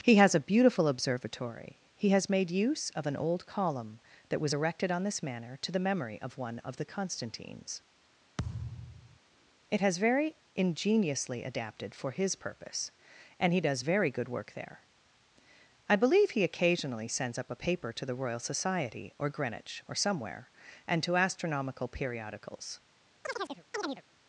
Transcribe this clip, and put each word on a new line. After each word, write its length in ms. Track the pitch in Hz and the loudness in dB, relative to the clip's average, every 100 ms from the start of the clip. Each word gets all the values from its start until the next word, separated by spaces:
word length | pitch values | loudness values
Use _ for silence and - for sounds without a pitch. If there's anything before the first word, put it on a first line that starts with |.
'He 120 | - | 10
has 180 | 208 196 | 10 10
a 60 | 165 | 8
beautiful 480 | 139 208 254 - 156 | 4 8 8 8 2
observatory. 920 | 127 - 123 - - 120 113 - - _ | 2 0 -2 -4 -6 -8 -8 -14 -18 _
He 140 | _ 202 | _ 4
has 200 | 196 185 | 4 4
made 200 | 190 180 | 0 2
use 400 | 185 226 311 - | 2 0 0 -4
of 100 | - | -4
an 100 | 147 | -4
old 300 | 135 156 175 | 0 0 0
column 540 | - - 185 135 110 110 - - _ | -4 -2 -2 -2 -8 -14 -20 -20 _
that 120 | 156 | -2
was 140 | 151 | 0
erected 360 | 143 160 - 185 | 0 0 0 -2
on 140 | 175 | 0
this 180 | 196 - | -2 -4
manor 360 | 147 120 117 135 | -6 -8 -10 -10
to 120 | - | -4
the 80 | 185 | 0
memory 400 | 190 196 117 104 | 0 0 -2 -6
of 160 | 127 - | -10 -6
one 220 | 120 117 | -6 -6
of 180 | - 127 | -10 -8
the 80 | 151 | -6
Constantines. 960 | - 190 - 117 - - - - - _ _ _ _ _ - - - - - - - - - _ _ _ _ _ | -4 -6 -4 -6 -8 -12 -14 -12 -14 _ _ _ _ _ -6 -6 -6 -8 -10 -14 -18 -20 -20 _ _ _ _ _
It 120 | 208 | 2
has 160 | 196 170 | 2 4
very 360 | 220 262 311 - _ - | 2 2 0 -4 _ 0
ingeniously 880 | 185 156 196 220 170 135 - 120 | 0 2 2 4 4 0 -4 -6
adapted 500 | 127 123 110 - 107 | -6 -6 -8 -8 -12
for 180 | - 139 | -6 -6
his 240 | 127 190 - | -2 -2 -2
purpose, 540 | 98 - - - - _ - - - - | -8 -10 -10 -8 -8 _ -20 -20 -20 -2
and 140 | 180 | 2
he 80 | 180 | 4
does 220 | 151 135 | 2 0
very 320 | 131 196 165 | 0 2 2
good 180 | 123 131 | 0 -4
work 220 | 120 104 | -6 -6
there. 280 | - - - _ _ _ _ _ _ _ - - _ - | -12 -14 -16 _ _ _ _ _ _ _ -20 -20 _ 0
I 60 | 202 | 4
believe 360 | 247 370 415 | 6 6 4
he 120 | 226 | 4
occasionally 640 | 175 - 175 175 147 113 113 | 0 4 2 2 -2 -4 -4
sends 320 | - 127 120 | -2 -2 -4
up 100 | - | -8
a 60 | 120 | -4
paper 360 | 175 180 120 | -2 -2 -4
to 120 | - 131 | -6 -6
the 100 | 127 | -4
Royal 240 | 131 117 | -4 -4
Society, 720 | - 143 190 185 123 104 98 - | -4 -2 0 0 -2 -6 -12 -4
or 120 | 143 | -4
Greenwich, 520 | 143 131 107 - - - | -2 -4 -4 -10 -14 -8
or 80 | - | -2
somewhere, 560 | 202 180 107 55 120 - - - - | 0 0 -4 -10 -14 -20 -20 -16 -2
and 160 | 170 | -2
to 160 | 170 175 | 2 2
astronomical 680 | 185 - 170 143 135 - 123 | 2 0 -2 -2 -4 -4 -8
periodicals.' 960 | - 135 117 107 107 - - - - _ _ _ _ - 466 349 214 - 427 359 254 - _ | -4 -4 -4 -8 -10 -12 -12 -12 -14 _ _ _ _ -10 -6 -6 -8 -8 -6 -4 -6 -12 _